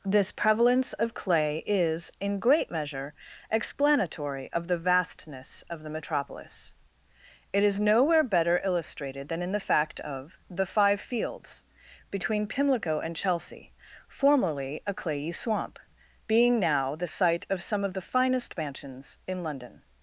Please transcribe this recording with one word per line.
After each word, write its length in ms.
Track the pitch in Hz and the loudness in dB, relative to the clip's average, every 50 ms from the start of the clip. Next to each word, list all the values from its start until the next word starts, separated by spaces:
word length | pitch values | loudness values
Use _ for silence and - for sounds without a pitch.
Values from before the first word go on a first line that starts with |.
| _ | _
This 280 | 196 190 208 196 - | 2 2 4 4 2
prevalence 640 | - - - 220 214 220 233 240 247 254 254 - - | 0 2 2 2 4 4 4 4 4 2 2 0 -2
of 200 | - 233 233 - | -2 -2 -4 -4
clay 480 | - - 196 175 156 151 151 151 160 - | -8 0 2 2 4 4 2 -2 -4 -2
is, 480 | - 208 196 175 160 160 170 170 - - _ | 0 2 2 2 2 0 -2 -4 -6 -6 _
in 200 | 196 202 202 196 | -4 -4 -2 0
great 320 | 185 233 285 330 302 - | 4 4 4 4 2 -2
measure, 420 | 175 160 151 147 151 135 139 147 - - - - - - - _ | -4 -4 -4 -4 -6 -6 -8 -8 -10 -16 -20 -20 -20 -20 -6 _
explanatory 1000 | - 226 220 - - - 285 294 302 262 190 - - - 147 143 139 135 135 - | -2 0 0 -2 0 2 2 4 4 4 2 -2 -2 -4 -4 -4 -4 -4 -6 -4
of 160 | - 170 170 | -4 -4 0
the 100 | 170 180 | 0 -2
vastness 880 | 170 165 180 180 180 175 - - - - 160 143 127 127 - - - - - | 0 2 2 2 4 2 0 -6 -8 -8 -12 -12 -8 -6 -6 -6 -6 -6 -8
of 140 | 170 160 156 | -8 -8 -6
the 80 | 156 | -6
metropolis. 840 | 151 156 151 - 165 143 139 - - - - - - - - - - _ _ _ _ _ _ _ _ _ - - - _ _ _ - | -6 -6 -4 -2 -2 -2 -2 -4 -10 -12 -10 -8 -6 -6 -6 -8 -10 _ _ _ _ _ _ _ _ _ -20 -20 -20 _ _ _ 0
It 100 | 202 202 | 2 2
is 160 | 208 196 202 | 4 2 2
nowhere 440 | 208 208 214 233 269 311 330 320 302 | 2 4 4 4 4 6 4 4 4
better 360 | 220 - 170 165 170 175 175 - | 4 2 2 4 4 2 2 2
illustrated 640 | 196 180 175 160 - - - 143 135 135 135 143 | 0 0 0 0 -2 -6 -4 -6 -6 -6 -8 -4
than 160 | 151 165 170 175 | -4 -2 -2 -2
in 80 | 185 | -2
the 80 | 196 | -2
fact 420 | 208 - - 175 151 156 - - - | -4 0 0 2 2 2 -2 -6 -10
of 400 | - 147 139 135 135 180 - _ _ _ | -8 -6 -6 -8 -8 -12 -18 _ _ _
"the 180 | 180 170 190 | -4 -4 -4
Five 340 | - - 214 202 202 202 202 | 0 2 2 4 4 2 0
Fields," 640 | - - 247 233 180 131 113 - - - - - - _ _ _ - - - - _ _ | -4 -6 -4 -4 -4 -4 -6 -8 -10 -10 -10 -10 -10 _ _ _ -20 -20 -20 -20 _ _
(between 360 | - 190 - - 214 208 214 | -6 -4 -2 -2 0 -2 -2
Pimlico 540 | 208 - 262 285 285 262 226 - 160 156 151 | -2 -2 0 2 2 2 0 0 -2 -2 -2
and 160 | - 165 165 | -2 -4 -6
Chelsea,) 560 | - - 196 180 170 - - - - - - _ _ - - - - - | -2 0 0 0 0 -2 -4 -6 -8 -16 -20 _ _ -20 -20 -20 -20 -20
formerly 760 | _ - - 269 277 294 269 214 165 147 139 135 135 147 - _ | _ -4 2 4 4 6 6 4 0 0 -2 -4 -6 -6 -6 _
a 80 | - 190 | -6 -6
clayey 380 | - - 170 147 143 143 160 | -4 -2 -2 -2 -2 -2 -2
swamp, 480 | 160 - - 233 214 185 120 - - - - _ _ _ _ _ _ _ _ - | -2 -2 0 0 -2 -2 -4 -6 -10 -20 -20 _ _ _ _ _ _ _ _ 2
being 320 | 214 226 240 240 247 226 | 4 4 4 4 4 4
now 340 | 185 160 147 139 135 135 147 | 2 2 2 2 0 0 -2
the 140 | 160 175 160 | -2 -2 -4
site 360 | - - 190 170 170 175 - _ | 0 2 4 2 2 0 -2 _
of 120 | 196 180 | -2 -2
some 220 | - - 220 202 | 0 0 0 0
of 100 | 202 190 | -2 -2
the 140 | 180 190 180 | -4 -6 -8
finest 500 | - - 254 254 262 254 254 - - - | -2 0 2 2 2 2 0 0 -2 -2
mansions 640 | - 156 143 139 - - 139 131 127 - - - - _ | -4 -6 -6 -6 -8 -10 -10 -10 -6 -6 -6 -6 -6 _
in 160 | - 185 185 | -6 -4 -4
London. 400 | 175 160 143 131 127 107 - 131 _ _ _ _ | -2 -4 -4 -6 -8 -12 -14 -20 _ _ _ _